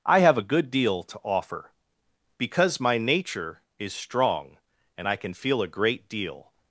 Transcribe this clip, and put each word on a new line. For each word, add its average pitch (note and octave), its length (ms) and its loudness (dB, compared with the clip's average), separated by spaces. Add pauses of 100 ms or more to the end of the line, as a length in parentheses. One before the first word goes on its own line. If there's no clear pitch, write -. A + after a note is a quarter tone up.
I F3 140 6
have E3 180 8
a A2 60 -2
good C#3 280 0
deal A2 320 0
to - 200 -16
offer, F2+ 460 -4 (720)
because E3 400 0
my B2 180 2
nature A2+ 640 -4 (160)
is G#2 160 -8
strong D#2+ 640 -4 (400)
and F2+ 100 -6
I G2+ 80 0
can F#2 200 -8
feel C3 260 -2
a F#2+ 60 -2
great G#2+ 420 -2
deal. E2+ 420 -10 (200)